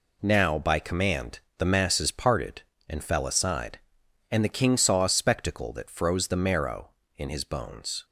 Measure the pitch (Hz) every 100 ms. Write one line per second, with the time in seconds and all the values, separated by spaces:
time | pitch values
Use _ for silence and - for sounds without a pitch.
0 | _ _ 101 104 90 78 78 78 - 87
1 | 98 73 60 - _ - 90 95 92 -
2 | 76 - 127 107 - - _ _ - 78
3 | - 80 67 - 95 76 57 - _ _
4 | _ _ _ 110 107 - 131 127 - 95
5 | 92 - - 113 85 - 58 58 - -
6 | 85 92 - 90 95 87 67 50 - _
7 | _ - 69 76 65 71 53 52 - -
8 | -